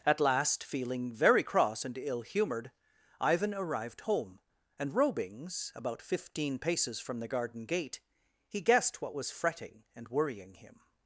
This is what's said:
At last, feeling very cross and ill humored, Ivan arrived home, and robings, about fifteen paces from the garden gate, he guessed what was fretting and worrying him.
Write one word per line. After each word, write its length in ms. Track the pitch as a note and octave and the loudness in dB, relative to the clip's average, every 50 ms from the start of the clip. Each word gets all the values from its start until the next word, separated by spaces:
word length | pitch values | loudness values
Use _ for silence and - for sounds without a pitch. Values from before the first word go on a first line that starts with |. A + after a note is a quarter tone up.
| _ | _
At 140 | D3+ D3+ - | 4 4 6
last, 440 | D3+ C#3 B2+ C3+ D3 - - - - | 6 4 4 4 2 2 -2 -2 -4
feeling 480 | - - C3+ B2+ A#2+ B2+ B2+ B2 B2 | -6 -4 -4 -2 -2 -4 -4 -4 -6
very 320 | A2+ A2 D3 G3+ B3 G#3+ | 0 4 6 8 8 6
cross 420 | - - - G3 D#3 G#2+ A2 - - | 4 4 4 4 4 4 2 -4 -6
and 140 | C3 A#2 | -6 -6
ill 200 | C3 C3 C#3+ B2+ | -6 -4 -2 -4
humored, 540 | A#2+ A2 - - G3+ G#3+ E3 B2 A#2 A#2 C3 _ _ _ _ _ _ _ _ _ _ | -4 -4 -2 0 0 0 0 -2 -6 -6 -10 _ _ _ _ _ _ _ _ _ _
Ivan 340 | C3 C#3 E3 E3+ G3+ G#3 G3+ | 2 4 4 4 2 -2 -2
arrived 480 | G3 F#3+ E3 C#3+ A2+ A2+ A#2+ - - | -4 -2 -2 -2 -2 -4 -6 -10 -8
home, 380 | - - G#3+ D#3+ A2+ F#2+ F#2 - _ _ _ _ _ _ _ | 0 0 0 0 0 -4 -12 -20 _ _ _ _ _ _ _
and 160 | - D3 C#3 D3 | -4 -4 0 2
robings, 800 | A3+ C#4+ C#4+ - - G2+ F2+ G2+ A#2 D3+ F#3 - - - - - | 2 2 2 2 -2 -4 -4 -6 -12 -12 -10 -8 -8 -10 -10 -12
about 260 | - A#2 B2+ A#2 - | -6 -4 -4 -4 -4
fifteen 560 | - - - - - - _ - D3+ C#3+ C3+ | -4 -4 -4 -4 -4 -8 _ -2 -2 -2 -2
paces 440 | B2+ - E3 F3 - - C3 A2+ - | -2 -2 -2 0 0 -2 -4 -6 -8
from 180 | - - B2 A#2 | -8 -6 -6 -6
the 80 | A2+ | -4
garden 380 | A2+ C3+ B2 A#2+ A2+ A2+ A#2 A2+ | -2 -2 -2 -2 -4 -6 -10 -6
gate, 340 | G#2+ D#3+ F3+ D#3 B2 - - _ _ _ _ _ _ _ _ _ | -4 -4 -4 -4 -6 -12 -16 _ _ _ _ _ _ _ _ _
he 140 | _ - G#3 | _ -8 0
guessed 400 | D#3+ - A#3 A#3+ - - - - | 4 4 4 4 4 -2 -4 -6
what 140 | D#3+ A#2 F#2 | -8 -6 -6
was 180 | C#3+ B2 - | -6 -6 -6
fretting 540 | - - - E3+ D#3 - A2+ - - A2 _ _ _ | -6 -2 -2 -2 -2 -2 -14 -14 -14 -20 _ _ _
and 120 | A#2+ A#2 A2 | -16 -14 -4
worrying 460 | A#2 C#3+ D#3 D3 A#2 G2 F#2 F#2+ F#2+ | -2 0 0 0 -4 -8 -12 -16 -18
him. 260 | - C#3 C#3+ - _ _ _ _ _ _ | -20 -20 -20 -20 _ _ _ _ _ _